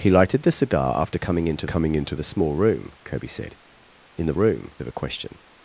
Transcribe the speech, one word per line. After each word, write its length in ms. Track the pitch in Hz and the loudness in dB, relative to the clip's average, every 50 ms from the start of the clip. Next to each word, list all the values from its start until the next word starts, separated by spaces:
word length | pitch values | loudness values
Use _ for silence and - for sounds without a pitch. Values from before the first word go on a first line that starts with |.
"He 80 | - 101 | 6 6
lighted 320 | 92 92 98 - - 139 | 6 6 6 6 2 2
the 100 | - 175 | 2 2
cigar 480 | 160 - 139 120 101 76 65 65 55 58 | 2 2 2 2 2 0 2 0 0 0
after 200 | 80 - - 87 | -2 -2 -4 -6
coming 280 | - - 87 85 82 | -2 0 0 0 0
into 200 | 82 78 76 - | 0 -2 -2 -4
coming 300 | 76 - 85 80 78 78 | -2 -2 0 0 2 0
into 220 | 76 71 - - | 0 -2 -2 -6
the 80 | 76 76 | -4 -4
small 320 | - - 101 87 76 71 | -4 -2 0 0 0 0
room," 380 | 76 101 113 90 58 50 - - - - | 2 2 2 0 0 -6 -14 -20 -20 -12
Kirby 240 | - - 58 55 | -8 -8 -8 -6
said, 280 | - - - - - - _ _ - - - - _ _ _ - - - | -6 -8 -8 -8 -12 -14 _ _ -20 -20 -20 -20 _ _ _ -20 -18 -8
in 80 | - 85 | -4 -2
the 80 | 80 69 | -2 2
room 380 | 82 104 113 85 57 50 50 - - | 2 2 2 2 0 -6 -14 -12 -12
of 80 | 67 60 | -12 -10
a 40 | |
question. 460 | - - - 69 - - - - - - - - - - | -8 -6 -6 -6 -6 -8 -10 -12 -14 -18 -20 -20 -20 -20